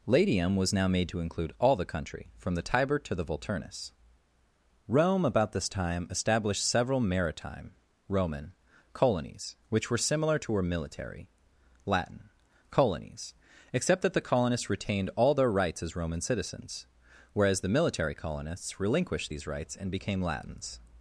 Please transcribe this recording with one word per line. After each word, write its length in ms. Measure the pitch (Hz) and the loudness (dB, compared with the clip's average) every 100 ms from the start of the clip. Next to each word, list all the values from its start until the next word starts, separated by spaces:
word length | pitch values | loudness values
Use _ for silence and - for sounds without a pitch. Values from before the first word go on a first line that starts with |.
| - | 4
LATIUM 480 | 135 208 107 87 | 4 4 4 4
was 180 | 98 92 | 2 2
now 140 | 98 95 | 2 4
made 220 | 92 87 | 2 2
to 100 | 87 | -2
include 340 | 82 - 80 - | -4 -4 -6 2
all 160 | 123 | 4
the 100 | 117 | 4
country 460 | 82 80 71 - - | 0 -4 -6 -10 -14
from 200 | - - | -8 -2
the 80 | 87 | -2
Tiber 340 | - 123 135 147 | 0 0 2 -2
to 160 | - | -2
the 120 | 87 | -4
Volturnus. 680 | 80 78 - 90 60 - - _ _ _ _ _ _ _ _ _ - | -2 -4 -4 -6 -6 -14 -16 _ _ _ _ _ _ _ _ _ 0
Rome 360 | 123 175 190 | 2 4 4
about 280 | 123 110 107 | 4 2 2
this 180 | 95 - | 0 -2
time 380 | 95 87 87 87 | -2 -2 -2 -4
established 560 | - - 110 104 98 - | -4 2 2 2 0 0
several 360 | 117 123 135 | 0 2 0
MARITIME 720 | 107 90 85 - 69 73 80 - _ _ - | 2 2 0 -2 -12 -12 -16 -20 _ _ -2
(Roman) 460 | 98 90 71 73 - _ - _ | 0 0 -2 -8 -16 _ -20 _
COLONIES, 640 | - 135 90 62 - - - _ | 2 2 2 -4 -12 -14 -14 _
which 220 | 110 - | -2 0
were 80 | 120 | -2
similar 400 | - 156 156 151 | 0 0 0 0
to 160 | - | 0
her 80 | 104 | 0
MILITARY 680 | 90 87 69 - 53 50 - _ _ _ _ _ | 0 -2 -4 -10 -12 -12 -18 _ _ _ _ _
(Latin) 460 | - 95 - - - _ _ _ _ | -2 -2 -2 -14 -20 _ _ _ _
COLONIES, 640 | - 127 76 53 - - _ _ - - | 4 4 2 -8 -14 -16 _ _ -20 -4
except 280 | 127 - 185 | -2 2 4
that 120 | 190 | 4
the 80 | 175 | 0
colonists 480 | - 127 123 120 - | 2 2 2 0 -2
retained 400 | 101 - 101 95 - | -4 0 0 0 4
all 180 | 131 | 4
their 180 | 135 127 | 6 4
rights 300 | 95 90 - | 4 0 -2
as 160 | 82 87 | -8 -4
Roman 240 | 82 82 | -4 -4
citizens, 680 | - 117 - - - - - _ _ - - | -2 -4 -4 -10 -12 -14 -16 _ _ -20 -6
whereas 260 | 101 98 95 | 2 4 4
the 80 | 92 | 2
military 460 | 127 165 - 78 | 2 2 0 -4
colonists 680 | 73 82 73 76 85 - - | -4 -6 -6 -6 -8 -10 -2
relinquished 500 | 98 151 175 76 - | 0 0 0 -4 -4
these 200 | 73 78 | -8 -6
rights 280 | 73 76 | -8 -8
and 160 | - 95 | -8 -6
became 300 | 90 - 95 | -4 -2 -2
Latins. 580 | 87 69 - - - - - - | -2 -2 -8 -12 -14 -14 -20 -20